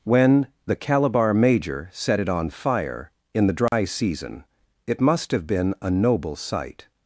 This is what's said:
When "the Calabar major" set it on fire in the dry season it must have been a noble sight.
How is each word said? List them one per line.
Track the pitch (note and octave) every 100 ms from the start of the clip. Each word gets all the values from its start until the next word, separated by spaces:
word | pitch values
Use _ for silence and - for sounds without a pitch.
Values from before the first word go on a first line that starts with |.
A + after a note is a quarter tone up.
When | G#2+ B2 C3 C#3 C3+ _
"the | -
Calabar | G#2 - C#3 C#3 A#2 A2
major" | G#2 B2 A#2+ E2 C#2 F2
set | - - G#2
it | G2
on | F2 E2
fire | - C#3 A#2+ C#2+ A#1+ - _ _
in | A2 G2
the | E2+
dry | A#2+ A2+
season | G2 - G#2 D#2 A#1+ A#1+ - _ _ _
it | - A#2
must | C3+ E3 -
have | A#2 D#2+
been | F#2+ F#2 -
a | F#2+
noble | F#2 A#2 A2 D#2+
sight. | D2 - F#2+ C2 - - _